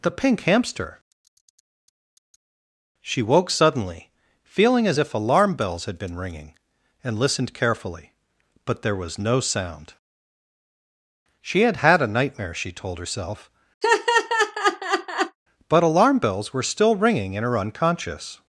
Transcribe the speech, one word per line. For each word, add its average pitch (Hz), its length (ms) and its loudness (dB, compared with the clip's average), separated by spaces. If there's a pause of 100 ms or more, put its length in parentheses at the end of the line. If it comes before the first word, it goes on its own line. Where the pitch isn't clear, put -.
The - 80 0
pink 254 300 0
hamster! - 640 -2 (2000)
She - 200 -4
woke 143 300 2
suddenly, 107 580 0 (340)
feeling 233 440 2
as 147 120 2
if 147 160 -2
alarm 143 420 2
bells 92 300 -4
had 101 120 -8
been 87 180 -8
ringing, 82 380 -10 (500)
and 110 160 -4
listened 135 340 -2
carefully, 95 600 -4 (500)
but - 180 -4
there 104 140 -2
was 87 220 -8
no 117 240 0
sound. 82 540 -8 (1500)
She 185 200 0
had 220 160 2
had 156 240 6
a 120 60 2
nightmare, 107 460 -2
she - 180 -8
told 87 260 -8
herself, 90 540 -10 (2250)
but 165 120 6
alarm 190 360 4
bells 104 340 -2
were 131 120 -4
still 220 320 2
ringing 165 400 0
in 107 80 -2
her 120 140 0
unconscious. 107 840 -4 (140)